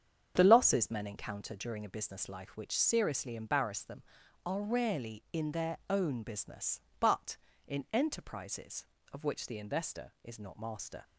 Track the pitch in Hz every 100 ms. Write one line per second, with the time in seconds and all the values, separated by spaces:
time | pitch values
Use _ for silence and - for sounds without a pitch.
0 | _ _ _ - 185 240 - 123 - 110
1 | 104 101 - 101 - 101 120 107 104 107
2 | - 98 - 95 92 - 214 - - 233
3 | 196 135 - 117 110 147 117 101 - 107
4 | - - - _ 175 196 208 240 240 165
5 | 113 107 _ 165 151 160 165 156 - 196
6 | 175 123 107 107 - - - - _ _
7 | 226 - - - _ _ - 143 - 226
8 | 302 - - 104 95 - - - - _
9 | _ 151 147 - - 107 104 147 160 -
10 | 64 _ 117 113 104 - 113 107 - -
11 | -